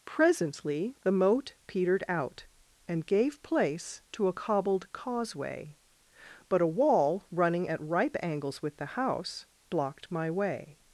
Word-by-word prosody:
Presently 190 - +2
the 190 - +4
moat 195 +8 +4
petered 185 -1 +1
out, - - -3 0.4
and 165 -3 -3
gave 255 - +2
place 170 - -1
to 200 -4 +1
a 185 - +1
cobbled 195 -1 0
causeway, 220 - -6 0.7
but 185 -3 +4
a 170 - +6
wall, 180 - +4
running 175 0 +2
at 160 -2 -3
ripe 175 - +1
angles 145 -5 -4
with 150 -1 -5
the 145 - -8
house, 260 +1 -2 0.2
blocked 150 +1 -3
my 160 -1 -2
way. 170 -5 -3
180 Hz, 135 wpm, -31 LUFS, 155-210 Hz, 0.7 s, a